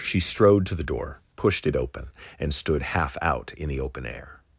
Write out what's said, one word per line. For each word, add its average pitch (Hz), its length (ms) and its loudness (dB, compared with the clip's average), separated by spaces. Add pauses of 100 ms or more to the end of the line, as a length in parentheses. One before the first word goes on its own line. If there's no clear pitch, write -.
She - 160 0
strode 101 480 6
to - 80 -4
the 78 80 -6
door, 69 380 -6 (160)
pushed - 300 2
it 73 100 2
open, 64 320 -4 (300)
and 73 160 -2
stood 73 280 0
half 78 400 -2
out 76 340 -2
in 80 120 -6
the 67 120 -2
open 65 260 -8
air. - 340 -14 (180)